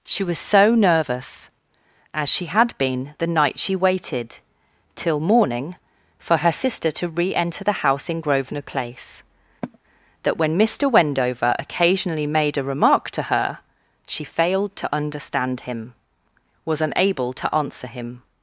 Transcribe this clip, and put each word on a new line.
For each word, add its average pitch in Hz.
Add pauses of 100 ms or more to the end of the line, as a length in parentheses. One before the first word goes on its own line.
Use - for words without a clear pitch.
She -
was 175
so 214
nervous 160 (640)
(as 151
she -
had 214
been 131
the 165
night 160
she -
waited, 180 (560)
till 156
morning, 160 (420)
for -
her 170
sister 175
to 175
re 175
enter 170
the 202
house 143
in 165
Grosvenor 143
Place) - (1000)
that -
when 156
Mister 220
Wendover 131
occasionally 170
made 151
a 139
remark 151
to 143
her 120 (480)
she -
failed 190
to -
understand 143
him, 117 (720)
was 156
unable 156
to -
answer 147
him. 120 (180)